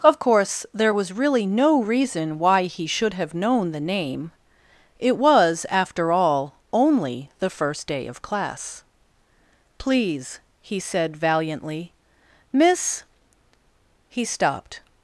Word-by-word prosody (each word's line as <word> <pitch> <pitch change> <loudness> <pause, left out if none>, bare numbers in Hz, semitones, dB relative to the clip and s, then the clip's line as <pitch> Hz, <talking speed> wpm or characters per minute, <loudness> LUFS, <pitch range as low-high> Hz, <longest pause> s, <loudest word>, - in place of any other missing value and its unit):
Of 310 0 +8
course, 215 -8 +2
there 220 0 +3
was 200 -3 -2
really 255 -1 +1
no 265 +9 +4
reason 205 -10 -1
why 185 +2 +5
he 175 -2 -6
should 215 +6 0
have 175 -3 -6
known 205 0 0
the 150 - -8
name. 160 -2 -4 0.7
It 250 0 +2
was, 175 - +5
after 185 -3 0
all, 145 -6 +1
only 215 - +1
the 190 - -1
first 150 -4 -4
day 140 -5 -5
of 120 - -14
class. 205 -2 -6 0.9
"Please," 200 - -2 0.2
he 200 -3 -6
said 165 -4 -3
valiantly. 160 +1 -2 0.6
"Miss" 340 +7 +3 1.0
He 245 - -4
stopped. 220 - -2
185 Hz, 125 wpm, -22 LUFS, 160-235 Hz, 1.0 s, Of